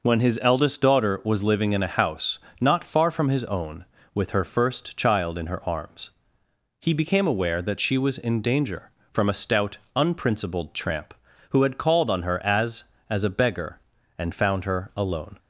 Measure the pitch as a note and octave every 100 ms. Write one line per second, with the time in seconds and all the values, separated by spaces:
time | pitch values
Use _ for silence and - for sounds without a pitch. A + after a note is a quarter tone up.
0 | A#2+ A#2 B2 A2+ B2 B2+ C#3+ - C3+ C3+
1 | G#2+ G2 G#2+ G#2+ G#2 G#2 G#2+ G2+ F#2 -
2 | F2+ D#2 - - - - C3 E3 - D#3
3 | E3 - C#3 C3+ A#2 F#2+ D#2+ D#2+ - _
4 | _ - F#2 G2 F2+ - B2 B2+ - -
5 | A#2+ G2+ E2+ E2+ E2 F2+ - E2 - -
6 | - _ _ _ _ _ _ _ E3+ D#3
7 | D#3 G3 G3 G#2 F2 E2+ F2 G2 - C3
8 | C#3 C3 A#2 A2+ A#2 C3+ B2+ F2 - _
9 | _ - G#2 G2+ - G#2+ G#2 - _ B2+
10 | D#3+ E3+ C3 G#2 F#2+ F2 D#2+ - F2+ D#2
11 | - - _ _ _ C3+ C3+ C3 D#3+ E3+
12 | C3 F#2+ F2 F2+ G2+ G#2 A#2 A2+ - _
13 | _ G#2+ G2+ F#2 B2 F2+ D#2+ - _ _
14 | _ - E2+ - G2+ G2 F#2 F#2 G2 -
15 | G2 E2 D#2 -